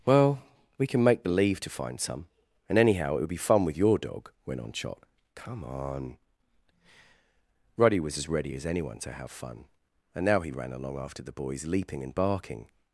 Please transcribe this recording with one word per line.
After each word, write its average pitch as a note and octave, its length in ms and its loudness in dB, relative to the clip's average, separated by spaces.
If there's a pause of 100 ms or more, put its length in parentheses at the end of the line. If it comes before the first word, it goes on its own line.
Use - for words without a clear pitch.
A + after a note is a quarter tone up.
"Well, C#3 360 6 (360)
we C3+ 100 0
can B2 160 2
make A#2+ 200 4
believe G2 380 2
to - 80 -8
find B1 300 -8
some, C#2+ 280 -6 (400)
and F#2+ 100 4
anyhow F#2 400 6
it - 40 0
would D#2+ 80 -4
be F2 80 -6
fun G2+ 280 4
with D2+ 120 0
your G2+ 200 6
dog," - 340 -10 (140)
went C2 160 -6
on A1+ 100 -10
Chot. - 320 -10 (320)
"Come A2+ 280 -12
on!" B2+ 540 -6 (1600)
Ruddy A2+ 220 6
was D2+ 180 -2
as D2 120 -8
ready D2+ 260 -2
as C2+ 120 -10
anyone E2 340 -4
to - 120 -10
have B1+ 180 -12
fun, A#1+ 360 -14 (480)
and F2 100 -4
now G2+ 160 4
he E2 120 -6
ran B1+ 200 -8
along C2+ 260 -8
after C#2 240 -10
the C2+ 100 -14
boys, C#2 340 -8
leaping E2+ 360 -4
and C2 120 -10
barking. F#2 560 -4 (240)